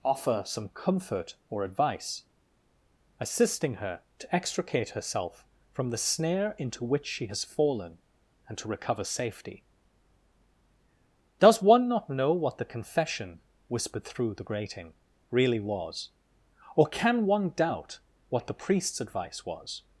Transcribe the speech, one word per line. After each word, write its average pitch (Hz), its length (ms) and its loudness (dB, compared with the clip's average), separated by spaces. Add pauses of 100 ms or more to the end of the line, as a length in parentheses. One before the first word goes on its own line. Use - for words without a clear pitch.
offer 131 420 0
some 107 240 -6
comfort 180 680 -2 (140)
or 104 140 -2
advice, 98 600 -2 (960)
assisting - 560 0
her 98 260 -6 (180)
to - 160 -2
extricate 175 540 -2
herself - 560 -6 (260)
from 127 200 -2
the 117 60 -4
snare 185 600 0
into 127 260 -6
which 139 220 0
she - 220 -6
has 98 160 -6
fallen, 107 560 0 (480)
and 107 100 -10
to - 100 -10
recover 107 380 -2
safety. - 580 -8 (1800)
Does 214 220 10
one 233 260 8
not 240 220 0
know 135 240 2
what 160 240 0
the 117 80 -4
'Confession,' 107 760 -4 (280)
whispered - 360 -4
through 113 320 -2
the - 80 -12
grating, 101 500 -6 (360)
really 123 320 4
was? 95 500 -6 (640)
Or 156 120 8
can 226 380 2
one 196 260 2
doubt - 480 -2 (300)
what - 180 0
the - 60 -6
Priest's - 460 0
advice 92 460 -6
was? - 380 -10 (180)